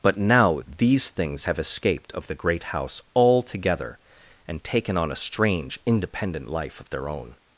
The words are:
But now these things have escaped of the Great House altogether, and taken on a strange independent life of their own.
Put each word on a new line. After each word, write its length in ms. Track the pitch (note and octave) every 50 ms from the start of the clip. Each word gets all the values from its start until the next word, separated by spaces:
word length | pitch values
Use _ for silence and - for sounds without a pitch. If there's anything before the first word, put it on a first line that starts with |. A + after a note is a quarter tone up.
| -
But 140 | G2 F#2+
now 440 | G2+ G2+ G#2 A#2+ B2+ A2+ F#2 D#2+ C#2 - - D2+ -
these 300 | A#2+ A#2+ C3+ C3+ - -
things 360 | - - F2 D2+ C#2+ C#2+
have 160 | - F#2 E2 D#2+
escaped 540 | D#2 - - - - G2+ E2+ C#2 - -
of 160 | - - - -
the 80 | D#2
Great 280 | - - F2 E2+ E2+ -
House 380 | - - D#2 C#2 C#2 - - - _ _
altogether, 800 | B2 B2 B2 B2 B2 B2 - - G2 F#2 F#2+ F2 D#2+ C2 A#1 A#1 _ _ _ - - - - - _ _
and 160 | - E2 E2+
taken 340 | - - - A#2 - - F#2+
on 140 | F2 E2 D2+
a 60 | C2+
strange 640 | - - - - - A2 G#2+ F#2+ E2+ C#2+ C2 - - _
independent 640 | A#2+ A#2 G#2+ F2+ - - - A2+ F#2+ E2 D2+ C2 A1
life 300 | D2+ D#2+ D2+ C2 - -
of 120 | - _
their 180 | - C2 C#2 D2
own. 260 | D2+ C#2+ B1 A#1+ B1 _ _ _ _